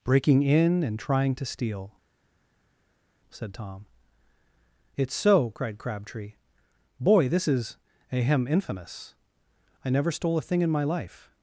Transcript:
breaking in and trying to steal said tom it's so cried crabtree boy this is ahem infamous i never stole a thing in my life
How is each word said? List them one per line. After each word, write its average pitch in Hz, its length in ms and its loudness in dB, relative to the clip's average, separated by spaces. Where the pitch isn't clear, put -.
breaking 135 400 4
in 165 400 4
and 110 140 -4
trying 135 380 0
to 131 100 -8
steal 104 460 -6
said 104 240 -12
tom 101 320 -12
it's 135 180 -2
so 170 360 4
cried 110 280 -8
crabtree 104 560 -10
boy 156 280 4
this 165 200 0
is 127 280 -2
ahem 127 340 0
infamous 120 680 -4
i 131 60 -2
never 143 220 0
stole 165 260 -2
a 147 40 -2
thing 175 200 0
in 165 80 2
my 151 140 0
life 143 460 -6